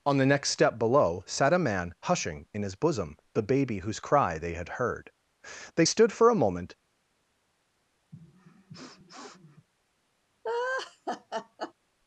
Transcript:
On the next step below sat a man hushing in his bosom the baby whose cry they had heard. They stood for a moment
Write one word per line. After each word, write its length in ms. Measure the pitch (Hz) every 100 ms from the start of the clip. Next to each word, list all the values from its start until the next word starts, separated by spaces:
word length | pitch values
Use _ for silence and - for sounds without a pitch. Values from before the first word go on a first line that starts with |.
On 140 | 143 139
the 80 |
next 240 | 135 139 -
step 300 | - 151 110
below 440 | 113 139 98 90 -
sat 260 | - 139
a 60 | 180
man 340 | 147 95 87 -
hushing 480 | - 180 98 76 -
in 80 | 104
his 100 | 101
bosom 460 | 95 160 127 78 73 _
the 80 | -
baby 380 | 104 131 127 101
whose 180 | 110 104
cry 400 | - 147 104 80
they 160 | 82
had 240 | 82 85 -
heard. 320 | 120 78 - _ _ _ - - -
They 100 | -
stood 300 | 165 - 220
for 160 | - 233
a 100 | 214
moment 380 | 107 87 90 - _ _ _ _ _ _ _ _ _ _ _ _ _ - - _ _ _ _ - - - - - - 185 160 147 _ _ _ _ _ _ _ _ 440 466 508 523 - _ - 226 _ - - _ - _ _ _